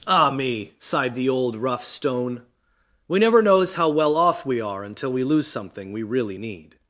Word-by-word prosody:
"Ah 185 -6 +5
me!" 125 -6 -4
sighed 125 -3 -1
the 130 +1 -1
old, 130 -3 -1
rough 125 +2 -3
Stone, 125 -3 -3 0.7
"We 180 +5 +1
never 225 +1 +6
knows 190 -3 +4
how 165 -1 +2
well 150 0 +2
off 170 -1 +2
we 125 -3 -2
are 100 -2 -7
until 105 +6 -7
we 130 0 -2
lose 150 +2 +1
something 100 - -7
we 110 +2 -7
really 110 -4 -3
need!" 95 -7 -12
130 Hz, 190 wpm, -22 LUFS, 110-155 Hz, 0.7 s, never